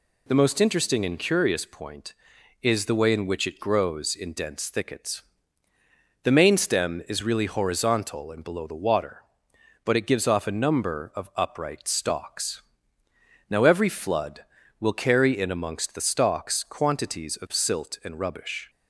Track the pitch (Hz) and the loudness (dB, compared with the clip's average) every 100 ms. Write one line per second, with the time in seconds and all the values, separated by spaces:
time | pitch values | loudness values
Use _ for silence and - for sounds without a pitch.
0 | _ _ _ 135 139 - 214 175 - 120 | _ _ _ 4 6 4 2 2 0 0
1 | 95 85 - 170 147 80 - - 73 73 | 0 -4 -2 0 2 0 -6 -12 -14 -12
2 | - - _ _ _ _ 123 110 101 110 | -18 -20 _ _ _ _ 0 0 0 2
3 | 110 107 95 95 - - 101 104 92 78 | 4 2 0 -2 -2 -6 0 2 2 -2
4 | 73 - 90 82 78 73 - - - - | -6 -6 -8 -6 -8 -6 -6 -6 -8 -10
5 | - - _ _ _ _ _ _ _ _ | -10 -12 _ _ _ _ _ _ _ _
6 | _ _ 120 139 185 196 - 98 87 85 | _ _ 4 6 8 6 2 2 0 -4
7 | - 104 104 113 104 - 95 87 113 113 | -6 -4 0 0 0 0 -2 0 2 0
8 | 101 76 76 80 80 85 78 80 104 107 | -2 -10 -12 -12 -10 -8 -8 -4 2 2
9 | 73 - _ _ _ _ _ _ - 113 | 0 -16 _ _ _ _ _ _ 0 0
10 | 107 127 120 104 107 101 139 151 92 78 | 2 0 4 2 0 -2 2 2 0 -4
11 | 78 - 95 - 87 - 78 76 - - | -8 -10 -8 -4 -4 -4 -10 -8 -4 -4
12 | - 78 - - - - _ _ _ _ | -2 -4 -6 -8 -8 -8 _ _ _ _
13 | _ _ _ _ _ 104 135 175 208 - | _ _ _ _ _ 4 6 6 0 -2
14 | - 82 73 73 - _ _ _ 107 101 | -2 -2 -2 -12 -20 _ _ _ -4 0
15 | 131 123 135 101 92 90 82 80 - - | 2 4 4 2 -2 -2 -6 -6 -8 -4
16 | - - 117 82 - - - - 147 143 | -4 2 2 0 -4 -6 -6 -2 -2 0
17 | 107 - 78 - 92 - - 90 71 - | -4 -6 -8 -10 -6 -4 -2 -2 -4 -12
18 | 87 80 92 76 - - - _ | -12 -6 -6 -6 -12 -12 -12 _